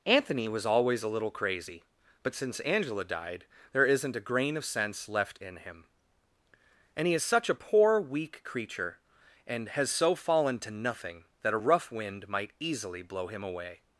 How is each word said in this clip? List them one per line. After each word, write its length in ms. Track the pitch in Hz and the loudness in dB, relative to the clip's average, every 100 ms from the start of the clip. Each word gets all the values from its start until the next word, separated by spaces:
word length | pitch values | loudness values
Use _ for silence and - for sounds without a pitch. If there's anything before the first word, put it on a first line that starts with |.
Anthony 420 | - 269 - 139 110 | 4 4 4 -2 0
was 180 | 110 | -2
always 380 | 107 113 123 120 | 4 4 4 2
a 40 | 110 | 0
little 240 | 110 107 | -2 -4
crazy, 520 | - 101 90 85 85 _ _ _ _ | -2 -2 -2 -6 -16 _ _ _ _
but 120 | - | -6
since 240 | - 131 113 | -4 -6 -4
Angela 440 | 143 208 156 101 | 0 0 0 -4
died 400 | 90 85 85 90 - - - | -4 -6 -6 -10 -14 -20 -4
there 140 | 135 | 4
isn't 300 | 135 139 139 | 6 4 2
a 60 | 117 | -6
grain 360 | 101 123 139 151 | -2 0 0 -4
of 80 | |
sense 420 | - 117 104 101 - | -4 -2 -2 -4 -2
left 300 | 104 101 - | 0 0 -4
in 180 | 95 90 | -16 -14
him. 280 | 95 82 _ _ _ _ _ _ _ _ _ _ _ | -16 -16 _ _ _ _ _ _ _ _ _ _ _
And 120 | - 170 | -2 0
he 60 | |
is 100 | 165 | 2
such 260 | - 233 - | 4 2 2
a 60 | |
poor 460 | - - 214 214 220 | -4 4 6 8 6
weak 440 | 147 143 156 - | 0 -6 -6 -12
creature 560 | - 127 110 - 87 - _ _ - _ | -8 -8 -8 -6 -8 -8 _ _ -20 _
and 240 | - 120 110 | -8 -8 -4
has 220 | 147 135 | -2 -2
so 240 | - 165 | 2 2
fallen 440 | 180 - 160 143 120 | 2 2 4 4 -2
to 120 | 110 | -6
nothing 520 | 107 120 113 90 85 _ _ | -4 -4 -4 -12 -14 _ _
that 120 | 110 | 0
a 40 | 110 | 2
rough 360 | 113 165 - | 4 4 2
wind 360 | 113 104 98 98 | -8 -6 -8 -4
might 240 | 98 107 _ | -4 -4 _
easily 420 | 165 131 104 90 | -6 -4 -6 -8
blow 260 | 90 95 90 | -8 -6 -6
him 160 | 107 | -6
away. 380 | 98 90 87 85 _ | -6 -6 -10 -14 _